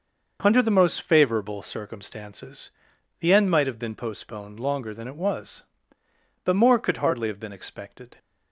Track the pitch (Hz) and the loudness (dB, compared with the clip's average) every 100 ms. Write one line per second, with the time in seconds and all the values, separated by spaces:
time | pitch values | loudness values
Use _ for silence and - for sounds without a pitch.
0 | _ _ _ _ 202 233 220 196 180 - | _ _ _ _ 4 4 4 4 4 2
1 | - 156 131 113 101 104 - 113 107 104 | 4 6 6 2 -2 -8 -8 -10 -8 -10
2 | - 107 104 - 135 139 - _ _ _ | -10 -10 -12 -12 -12 -10 -12 _ _ _
3 | _ _ 170 202 196 165 135 113 117 110 | _ _ 2 4 4 2 0 -4 -8 -4
4 | 117 104 - 107 104 104 135 143 110 107 | -6 -6 -10 -10 -10 -6 -4 -4 -6 -10
5 | 117 147 190 127 98 - _ _ _ _ | -10 -4 -2 -2 -6 -10 _ _ _ _
6 | _ _ _ _ - 185 240 240 - 147 | _ _ _ _ -2 4 4 4 2 0
7 | 139 120 113 101 104 98 - - 101 - | 0 0 -2 -4 -10 -10 -12 -12 -14 -14
8 | 123 - _ _ _ | -18 -20 _ _ _